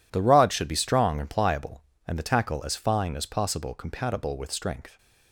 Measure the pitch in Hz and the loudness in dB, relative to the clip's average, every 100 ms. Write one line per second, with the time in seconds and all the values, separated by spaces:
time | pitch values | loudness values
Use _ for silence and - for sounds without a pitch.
0 | _ 98 104 143 120 - 76 78 - 131 | _ 0 6 8 8 2 -2 -2 0 2
1 | 104 76 71 - 101 71 62 62 _ _ | 2 0 -2 0 2 0 -6 -16 _ _
2 | - 82 - 123 - 73 71 - - 107 | -6 -6 0 0 0 -4 -4 -4 0 0
3 | 92 71 - - 101 - 65 64 82 - | 0 -4 -6 -4 -2 -4 -6 -8 -10 -6
4 | 127 87 73 69 67 - 101 - - _ | -4 -4 -4 -6 -8 -6 -6 -8 -14 _
5 | _ _ _ | _ _ _